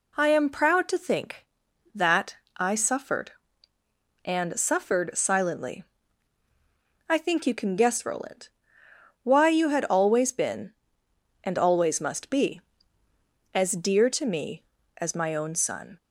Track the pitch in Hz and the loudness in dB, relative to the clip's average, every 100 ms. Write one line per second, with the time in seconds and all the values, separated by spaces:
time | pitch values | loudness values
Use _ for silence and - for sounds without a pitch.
0 | _ - 302 302 294 - 302 359 359 370 | _ -2 2 4 2 2 2 2 0 -4
1 | - 170 - - _ _ _ _ _ 202 | -2 -4 -4 -16 _ _ _ _ _ -2
2 | 170 175 - - _ - 185 220 - 262 | 2 2 0 -16 _ -4 -2 0 -2 -2
3 | - 143 - - _ _ _ _ _ _ | -2 -6 -6 -18 _ _ _ _ _ _
4 | _ _ - 180 175 - - 330 - 185 | _ _ -6 -4 -4 -4 -2 -2 0 -2
5 | 175 - - 190 180 151 127 - - _ | -2 -4 0 0 0 -4 -10 -12 -18 _
6 | _ _ _ _ _ _ _ _ _ _ | _ _ _ _ _ _ _ _ _ _
7 | - 320 349 330 269 226 202 185 240 233 | -4 -2 0 -2 -2 -2 -4 2 2 0
8 | - - - - - _ _ _ - - | -6 -8 -10 -16 -20 _ _ _ -20 -20
9 | - _ 240 277 320 320 320 285 - 190 | -20 _ 2 4 6 4 2 0 2 2
10 | 202 233 254 - 135 104 - _ _ _ | 4 4 2 0 -2 -2 -10 _ _ _
11 | _ _ _ _ - 180 180 175 165 143 | _ _ _ _ -6 0 2 4 2 0
12 | 147 - - 277 233 170 _ _ _ _ | -4 -8 -4 0 0 -4 _ _ _ _
13 | _ _ _ _ _ 190 185 180 196 196 | _ _ _ _ _ -2 -2 -2 0 4
14 | 247 - 277 165 - 160 _ _ _ - | 4 2 -2 -4 -6 -12 _ _ _ -8
15 | 170 170 160 156 156 160 - 98 - - | -6 -4 -4 -2 -4 -4 -4 -6 -12 -20
16 | _ | _